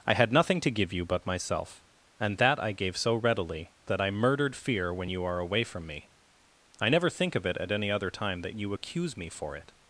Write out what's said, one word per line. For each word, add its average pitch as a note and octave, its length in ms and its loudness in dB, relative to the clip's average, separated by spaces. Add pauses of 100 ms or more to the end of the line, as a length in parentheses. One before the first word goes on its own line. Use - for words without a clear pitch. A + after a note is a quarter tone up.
I A2+ 100 4
had A#2 160 6
nothing E3+ 300 4
to C#3+ 100 2
give G2+ 220 0
you F2 120 -2
but F2 220 -2
myself, F2 560 -4 (360)
and G2+ 180 0
that C3 220 6
I A2 120 -2
gave F#2 260 -2
so A#2 180 2
readily F#2+ 580 0 (120)
that G2 160 0
I G2 80 2
murdered C3+ 460 2
fear F#2 400 -2
when F2+ 180 -4
you F#2 140 -2
are F2+ 160 -2
away F#2+ 240 2
from E2+ 240 -8
me; D2+ 220 -14 (720)
I A2+ 100 4
never E3+ 200 4
think F3+ 240 -2
of F#2 140 -2
it F2 100 0
at F#2 140 -4
any G#2 180 0
other G2+ 220 0
time F#2 300 -4
that F#2 120 -8
you G#2 200 -4
accuse E3+ 440 -6
me E2 140 -8
for D2 260 -8
it." - 160 -16 (180)